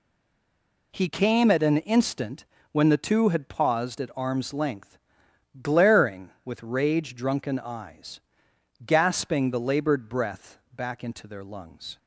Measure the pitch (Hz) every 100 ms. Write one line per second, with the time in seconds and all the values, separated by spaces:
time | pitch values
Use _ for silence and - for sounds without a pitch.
0 | _ _ _ _ _ _ _ _ _ -
1 | 180 - 208 233 233 165 151 151 196 226
2 | - - 107 139 _ _ _ 151 151 147
3 | - 220 220 165 139 - 143 117 123 117
4 | 127 - 131 131 120 143 151 98 - _
5 | _ _ _ _ _ 135 135 160 202 214
6 | 123 92 92 _ - 120 113 127 147 160
7 | 143 123 131 135 143 131 120 117 90 -
8 | - - _ _ _ _ _ _ 113 156
9 | 180 - - 147 131 123 120 147 147 143
10 | 107 123 110 95 - - _ 123 123 120
11 | 120 - 101 101 98 101 82 71 - -